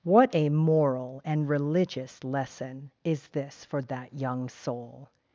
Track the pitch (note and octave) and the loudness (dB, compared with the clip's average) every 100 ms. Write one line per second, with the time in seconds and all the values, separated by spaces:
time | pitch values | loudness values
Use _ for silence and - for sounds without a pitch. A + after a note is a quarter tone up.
0 | E3+ G#3 C4 E3+ D3+ D3+ D#3+ D#3 D3 B2+ | 6 6 6 4 2 4 4 4 4 0
1 | B2+ C3 D3+ D3+ C#3+ D3 C#3+ E3+ F3+ - | -6 -10 -4 -2 0 0 2 0 0 -4
2 | B2+ - C3 C3+ C3+ - B2+ C3 C#3 _ | -12 -10 -4 -4 -4 -8 -10 -10 -16 _
3 | E3+ D3+ - D3 C#3 - - D3 B2+ B2+ | -4 -4 -4 -6 -6 -14 -6 -6 -4 -8
4 | B2+ C#3+ C3 B2+ B2+ - - A#2+ A#2+ B2 | -8 -6 -4 -4 -6 -8 -8 -8 -10 -18
5 | C3+ _ _ | -20 _ _